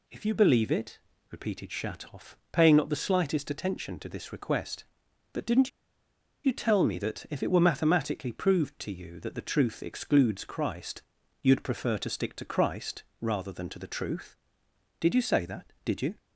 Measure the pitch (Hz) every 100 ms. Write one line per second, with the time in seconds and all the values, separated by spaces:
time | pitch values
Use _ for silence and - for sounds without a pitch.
0 | _ - 208 214 196 123 107 175 220 -
1 | _ _ _ - 113 95 95 - 107 87
2 | - 98 - - _ - 165 151 151 147
3 | - 185 156 147 - 139 190 - - 87
4 | 90 92 - 101 - 135 - - - _
5 | _ _ _ - - 240 254 _ _ _
6 | _ _ _ _ 277 - - 208 135 90
7 | 101 - - 143 - 180 175 143 156 170
8 | 131 - 127 - 196 185 151 _ - 90
9 | 87 85 98 113 - - 120 - - -
10 | - 143 123 98 - - 143 85 - -
11 | _ _ _ _ 131 135 - 120 127 107
12 | - - 123 - - - 131 90 - -
13 | _ _ 113 104 95 92 90 90 92 -
14 | 90 175 - _ _ _ _ _ _ _
15 | 170 240 - 135 87 107 - _ - 98
16 | 143 214 _